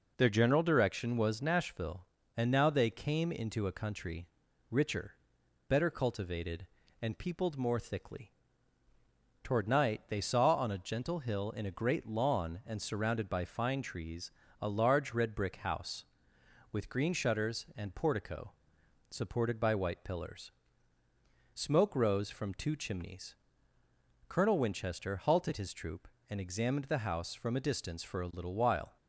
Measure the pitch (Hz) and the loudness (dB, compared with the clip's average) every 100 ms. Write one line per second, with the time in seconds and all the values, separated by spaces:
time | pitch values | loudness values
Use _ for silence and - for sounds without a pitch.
0 | _ - 123 104 117 143 170 147 98 - | _ 2 4 6 6 6 6 6 4 2
1 | 117 120 107 110 147 175 - - 80 85 | -2 2 2 2 0 0 -2 -6 -6 -6
2 | - _ _ - 120 135 151 143 113 - | -14 _ _ -2 2 4 6 6 2 2
3 | - 156 170 - 113 110 98 - 107 101 | -2 0 0 -2 -4 0 -2 -2 -6 -4
4 | 92 85 87 _ _ _ _ 120 147 101 | -6 -8 -10 _ _ _ _ 0 2 -2
5 | - _ _ _ _ _ _ 139 165 - | -6 _ _ _ _ _ _ 2 2 2
6 | 123 - 90 85 85 85 95 _ _ _ | 0 0 -4 -4 -4 -6 -10 _ _ _
7 | 117 110 180 170 185 143 123 120 - 98 | -6 -4 -6 -2 -2 0 0 0 -2 -8
8 | - - 110 _ _ _ _ _ _ _ | -8 -14 -14 _ _ _ _ _ _ _
9 | _ _ _ _ - 123 98 135 131 107 | _ _ _ _ 0 2 4 4 4 0
10 | - 104 - 123 139 160 120 98 - 113 | -4 -4 0 4 4 4 0 -4 -4 -4
11 | 131 170 123 101 101 110 104 87 113 - | -2 -4 -2 -2 -2 -4 -6 -2 0 0
12 | 110 110 135 120 82 85 - 110 - 104 | -2 0 2 2 0 -6 -6 -8 -4 -2
13 | 110 113 98 90 87 - 120 135 127 87 | 0 0 0 -2 -2 -2 -2 -2 -4 -8
14 | 80 85 - _ _ _ 107 104 117 139 | -8 -8 -10 _ _ _ -4 2 4 4
15 | 143 117 113 107 95 - 92 82 - - | 2 -2 -2 0 -4 -2 -4 -4 -6 -12
16 | - _ _ _ _ - - 104 - 123 | -14 _ _ _ _ -20 -8 -6 -4 -2
17 | 156 175 127 107 107 117 - - 101 - | 0 0 0 0 0 -4 -10 -8 -8 -2
18 | 160 113 - 80 - _ _ _ _ _ | 0 0 -4 -10 -10 _ _ _ _ _
19 | _ - 104 120 117 113 110 107 90 87 | _ -8 -4 0 -2 2 2 2 0 -2
20 | - 87 80 - - _ _ _ _ _ | -6 -6 -6 -12 -18 _ _ _ _ _
21 | _ _ _ _ _ - - 151 208 135 | _ _ _ _ _ -10 4 4 4 4
22 | 110 98 101 - 101 95 151 147 - 95 | 4 4 0 -6 -6 -4 -4 -4 -4 -6
23 | 90 90 - _ _ _ _ _ _ _ | -6 -12 -16 _ _ _ _ _ _ _
24 | _ _ _ - 208 185 117 92 95 - | _ _ _ 2 4 4 2 0 -4 -4
25 | 95 98 - 170 - - 95 - 82 87 | -4 -2 2 2 2 -6 -6 -6 -8 -8
26 | - _ _ 101 90 90 120 143 139 147 | -12 _ _ -6 -4 -2 0 0 -2 -2
27 | 107 85 87 - 117 127 143 127 - 82 | -2 -4 -4 -6 -4 -2 -2 -2 -6 -10
28 | - 95 90 87 87 98 120 90 - _ | -6 -6 -6 -6 -6 2 2 2 -2 _